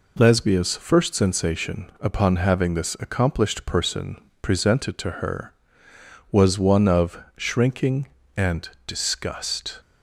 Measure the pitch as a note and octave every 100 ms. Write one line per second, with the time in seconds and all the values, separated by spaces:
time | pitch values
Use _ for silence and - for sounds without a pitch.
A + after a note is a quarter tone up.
0 | _ - A#2 A#2 G#2+ F#2 F2 - - E3+
1 | - - G2 - E2+ D#2+ - F2 F2+ _
2 | G2 - G2 F2+ G2 F#2 F2 E2 D#2 -
3 | - - B2+ - G#2 - - F2+ - -
4 | - F#2 _ _ - F#2 G#2 B2+ - -
5 | F#2 - F2+ F2+ - _ _ _ - -
6 | - - _ G#2 F#2+ F#2+ F#2+ G2 G2+ F2
7 | F2 - - - - - B2+ - C3+ C3+
8 | C#3 _ _ - F#2+ E2 - _ - -
9 | - - F2 - - - - - _ _